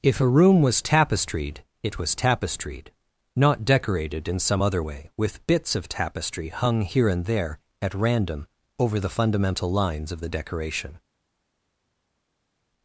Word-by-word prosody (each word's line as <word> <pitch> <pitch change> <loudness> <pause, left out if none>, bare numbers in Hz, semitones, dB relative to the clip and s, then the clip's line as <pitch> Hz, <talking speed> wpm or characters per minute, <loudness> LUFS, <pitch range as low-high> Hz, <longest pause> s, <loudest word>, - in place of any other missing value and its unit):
If 135 - +3
a 130 - +4
room 170 +6 +7
was 125 -5 +4
tapestried, 90 - +1 0.2
it - - -5
was - - 0
tapestried, - - -2 0.4
not 140 -3 +4
decorated 90 - 0
in 90 +2 -2
some 100 +2 +2
other 100 -4 +1
way, 75 0 -9
with 110 -1 -4
bits 165 -1 +2
of - - -5
tapestry 80 - -5
hung 115 +4 0
here 110 +4 +2
and 90 -2 -2
there 85 -8 -2 0.2
at 100 0 -3
random 100 -8 -1 0.3
over 110 -4 0
the 100 -1 -3
fundamental 100 -5 0
lines 85 -6 -2
of 85 - -7
the 85 0 -7
decoration. 80 -1 -6
100 Hz, 145 wpm, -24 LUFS, 85-120 Hz, 0.4 s, room